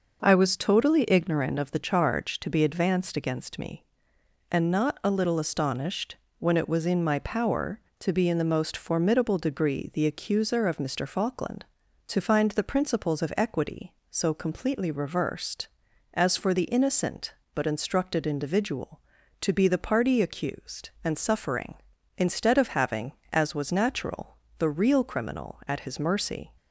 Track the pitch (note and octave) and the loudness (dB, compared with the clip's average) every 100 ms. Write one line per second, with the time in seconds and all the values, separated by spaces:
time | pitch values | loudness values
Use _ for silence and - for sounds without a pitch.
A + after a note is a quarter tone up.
0 | _ _ G3 F#3 F#3 - - G#3 C#4+ D#4+ | _ _ 6 6 6 2 4 4 6 2
1 | B3 F#3 E3 D3+ C3+ C3+ C#3 D3 - F3+ | 4 2 4 -2 0 -2 -2 -4 0 2
2 | D3 D2 - - E3+ D#3 D3+ E3+ F3+ F#3 | 2 0 -4 -8 -2 2 2 2 0 0
3 | F#3 D3+ C3+ B2+ - - - - _ _ | -2 -4 -4 -6 -8 -10 -10 -10 _ _
4 | _ _ _ _ _ E3+ E3+ F#3 C4 - | _ _ _ _ _ 0 2 2 0 0
5 | G3+ G3 F3 E3 D3+ - D3 B2 D3+ - | 0 2 2 2 0 0 0 0 -4 -6
6 | - - _ _ E3+ E3+ - E3 E3 F3 | -10 -14 _ _ 2 2 2 0 2 0
7 | E3+ D3 - A3+ A#3 A2+ C#2 G#3 _ _ | 2 0 -2 -2 0 0 -2 -8 _ _
8 | - E3+ F3 E3+ E3 D#3+ D#3 - - E3 | -2 2 2 2 2 2 0 -6 -2 2
9 | F3 G#3+ D#3+ F#3+ D#3+ C#3 D3+ C3+ - - | 4 4 2 0 -2 0 0 0 -4 0
10 | D3+ - - G#3 A3 A#3 G#3 D#3 C3+ - | 0 -2 -2 0 0 0 0 -2 -4 -4
11 | C#3 - A3+ - - - - _ _ _ | -4 -2 -4 -4 -8 -8 -16 _ _ _
12 | - G3 - G#3+ G#3+ G#3 G3 C#4 D4 A3 | -4 -2 2 4 4 0 0 -2 0 -2
13 | F3 D#3 D#3 - A3+ - D3 - - _ | 0 -2 -2 -2 -2 -2 -4 -6 -16 _
14 | _ - D#3+ D#3 E3 D#3+ C4 C#4+ F3+ C#3+ | _ -2 -2 -2 -4 -4 -4 -2 -4 -4
15 | C#3+ F3+ D#3 - - - - _ _ _ | -2 -2 -2 -4 -8 -10 -14 _ _ _
16 | _ - F3+ - G3 F3+ - B3 C4+ - | _ 0 0 2 0 0 0 0 0 0
17 | B2+ - - _ _ - D3+ D3 - F#3 | -4 -6 -14 _ _ -4 -2 -2 0 -2
18 | F3+ E3 D3+ C#3+ C#3 F#3+ G3+ C3+ - - | 0 -2 -2 -4 0 -2 0 -6 -8 -16
19 | _ _ _ _ - F#3 F#3+ F3+ - A3 | _ _ _ _ -2 4 4 2 2 2
20 | A#3+ B3 F#3 - - - - - - - | 4 2 0 -2 -8 -8 -14 -16 -16 -6
21 | E3 D3+ - A3 - A#2+ - - _ _ | -4 -2 0 0 0 -4 -6 -14 _ _
22 | _ - F3+ - A3 B3+ B3+ D3+ B2+ A2 | _ -2 0 2 4 4 2 0 0 -2
23 | A#2+ - _ D#3+ D3+ D3 C#3+ F#3 A#3+ - | -6 -12 _ 0 0 -2 -2 0 0 -2
24 | - - - _ _ - D#3+ D3 A3+ C#4 | -6 -8 -12 _ _ -2 -2 2 4 4
25 | A#3+ - A2 D#2+ - - - C#3+ - B2+ | 2 -4 -6 -8 -10 -12 -6 -6 -6 -4
26 | D3+ G3+ - - - _ _ | -2 -2 -2 -6 -10 _ _